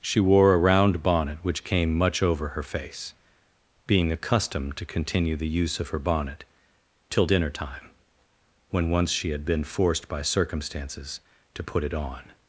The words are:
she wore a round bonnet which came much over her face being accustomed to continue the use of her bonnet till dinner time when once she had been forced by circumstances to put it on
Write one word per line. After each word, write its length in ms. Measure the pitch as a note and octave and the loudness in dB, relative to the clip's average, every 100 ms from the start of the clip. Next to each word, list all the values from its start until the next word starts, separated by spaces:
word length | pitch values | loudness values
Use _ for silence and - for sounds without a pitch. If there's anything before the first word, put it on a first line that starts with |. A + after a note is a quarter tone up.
she 160 | - A2+ | 0 2
wore 360 | F#2+ G2 G2 | 6 8 8
a 20 | F2+ | 8
round 460 | F#2 F#2+ G2+ E2+ | 6 6 4 2
bonnet 340 | F2+ E2+ D2+ D#2 | 2 2 0 -4
which 200 | F2 D#2+ | -4 -4
came 340 | - F2+ E2 D#2+ | -2 0 2 2
much 260 | F2+ - | 2 2
over 260 | F2+ D#2 D2 | 0 0 -4
her 140 | - | -6
face 500 | C#2+ D#2 C2 - - _ _ _ _ _ _ _ | -6 -8 -8 -14 -16 _ _ _ _ _ _ _
being 260 | - G2 E2+ | 0 2 2
accustomed 640 | E2 - - - - C#2 - | -2 0 0 0 -6 -6 -8
to 80 | |
continue 520 | - E2+ D#2+ F#2 E2 D#2 | -6 -4 -2 0 0 -2
the 100 | D#2+ | -2
use 320 | E2 E2 - | 0 -2 -2
of 100 | E2 | -6
her 100 | D2 | -4
bonnet 440 | D#2+ D#2+ C#2+ C#2 - _ _ _ _ _ _ | 0 -2 -2 -10 -20 _ _ _ _ _ _
till 160 | - | 0
dinner 260 | F2 F#2+ D#2+ | 2 2 2
time 400 | - C#2 - - _ _ _ _ _ _ _ _ | -4 -10 -10 -18 _ _ _ _ _ _ _ _
when 220 | F#2 E2 | -2 0
once 200 | F2 F2 | 0 0
she 200 | - F2 | -2 -4
had 140 | D2 | -6
been 180 | D2 D#2+ | -2 -2
forced 440 | D#2 - F2+ D#2+ - | -2 0 0 0 -6
by 140 | D2+ | -8
circumstances 1000 | D2 - F2 D#2 - D2 C#2+ - C#2+ - _ _ _ | -2 -2 -2 -4 -6 -8 -10 -12 -14 -16 _ _ _
to 80 | - | -12
put 220 | F2 - | -4 -4
it 100 | D2 | -2
on 400 | D2+ C#2+ - - _ | -4 -6 -10 -18 _